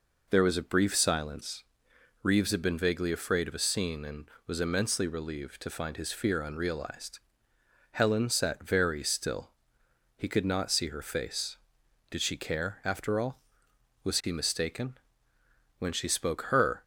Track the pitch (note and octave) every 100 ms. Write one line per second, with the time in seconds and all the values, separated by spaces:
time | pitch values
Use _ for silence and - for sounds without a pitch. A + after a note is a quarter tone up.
0 | _ _ _ G2 F#2 F2 - F#2 G2 -
1 | - D#2+ D2 D2 - - _ _ _ _
2 | _ _ F#2+ G2+ F#2+ G2+ F2+ E2+ F#2 E2+
3 | F2 E2 - F2+ E2 D#2 - A2 F2+ D#2
4 | D2 D2 D2+ - - E2+ E2+ F2+ A2 -
5 | F2+ D#2+ D#2 D2+ C2+ - - - D#2+ D#2
6 | D#2+ - G#2+ F2 D2+ D#2 F2 D#2 - -
7 | - - _ _ _ _ _ _ _ -
8 | A2 G#2+ A#2+ - E2+ - - F#2+ F2 D2+
9 | C#2 - - G#1 - _ _ _ _ _
10 | _ _ G2+ A2 F#2+ F#2+ F#2+ - D#2 C#2+
11 | - D#2+ A#1+ - - - _ _ _ _
12 | _ F2 - D#2+ - D#2+ F2+ - F#2+ F#2+
13 | - G#2+ B2 - _ _ _ _ _ _
14 | F#2+ - F#2+ E2+ - - E2 - C3 C3
15 | _ _ _ _ _ _ _ _ F2+ E2
16 | D#2+ - E2+ D#2+ - C3 E2 A#1+